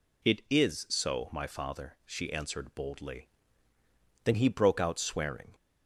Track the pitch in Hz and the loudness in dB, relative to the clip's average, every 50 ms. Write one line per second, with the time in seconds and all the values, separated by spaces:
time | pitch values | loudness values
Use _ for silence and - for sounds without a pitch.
0 | _ _ _ _ _ 117 110 - _ _ 135 151 147 98 76 - - _ - - | _ _ _ _ _ 2 2 2 _ _ 4 4 4 4 0 -6 -6 _ -4 -2
1 | - 76 65 62 65 - - 76 71 69 - - 71 69 71 - 67 - - _ | -2 -2 -2 -2 -4 -6 -6 -6 -6 -6 -6 -6 -6 -6 -6 -8 -12 -14 -16 _
2 | _ - - - 87 76 76 76 76 - - 73 67 60 _ - 69 69 71 - | _ -12 -8 -6 -6 -4 -4 -6 -6 -6 -8 -8 -10 -10 _ -8 -8 -8 -8 -10
3 | 73 67 64 64 - _ _ _ _ _ _ _ _ _ _ _ _ _ _ _ | -10 -10 -10 -12 -14 _ _ _ _ _ _ _ _ _ _ _ _ _ _ _
4 | _ _ _ _ _ 120 113 107 127 131 - - 107 98 92 - 90 85 82 - | _ _ _ _ _ 0 2 4 4 2 4 6 6 6 6 6 0 0 0 -2
5 | - - - 87 76 73 65 53 - - - _ _ _ _ _ _ | -6 -4 -2 -2 -2 -2 -4 -8 -14 -20 -20 _ _ _ _ _ _